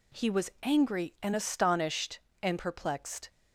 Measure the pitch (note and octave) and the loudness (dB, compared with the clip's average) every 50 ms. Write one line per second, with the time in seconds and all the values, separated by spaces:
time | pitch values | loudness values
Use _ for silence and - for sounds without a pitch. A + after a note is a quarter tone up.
0 | _ _ - - A#3+ A3+ G3 G3 F3+ - _ _ - A#3+ D4 D4 C#4+ B3 G#3 F3+ | _ _ -8 -2 -2 0 0 0 -2 -2 _ _ 0 2 4 4 4 4 2 -4
1 | F3 D#3 _ _ - G3+ G3+ G#3+ - - - - G3+ F3+ F3 E3+ D#3 D#3 - - | -4 -4 _ _ -2 -2 -2 0 -2 -4 0 2 4 4 4 4 2 0 -2 -4
2 | - - - - _ _ _ _ - F#3 F3 E3+ - F3+ - - - D#3+ C#3+ C#3 | -6 -6 -10 -16 _ _ _ _ -2 -2 -2 0 -4 -6 -8 -4 -4 -4 -4 -4
3 | - - - - - - _ _ _ _ | -6 -12 -12 -12 -14 -18 _ _ _ _